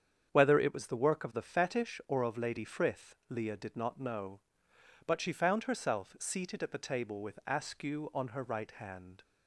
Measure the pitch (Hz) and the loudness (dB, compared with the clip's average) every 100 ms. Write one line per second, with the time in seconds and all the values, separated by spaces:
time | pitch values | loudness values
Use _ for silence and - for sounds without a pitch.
0 | _ _ _ 143 139 147 143 139 - 120 | _ _ _ 8 10 8 6 -2 -6 2
1 | 143 151 135 117 - - 175 233 233 - | 2 2 -2 -6 -2 0 2 0 -2 -8
2 | - 135 120 113 120 117 107 - 160 104 | -2 0 0 0 -2 -2 -8 0 0 0
3 | - - _ 120 110 104 110 117 117 139 | -16 -20 _ -4 -4 -4 -8 -4 -4 -4
4 | 131 110 98 98 _ _ _ - - - | -6 -4 -8 -12 _ _ _ -20 -20 -12
5 | - 165 - 156 175 214 247 247 - 107 | -2 -2 -2 2 2 4 0 -2 0 0
6 | 95 - - 190 180 196 160 - - 131 | -4 -10 -6 -4 -6 -6 -6 -6 -4 -4
7 | 110 104 104 - - 143 - - 147 151 | -2 -6 -6 -8 -4 -4 -4 -8 -4 -4
8 | 151 135 131 135 123 110 107 - 104 92 | -4 -4 -4 -6 -4 -4 -4 -10 -10 -10
9 | 92 92 _ _ | -14 -20 _ _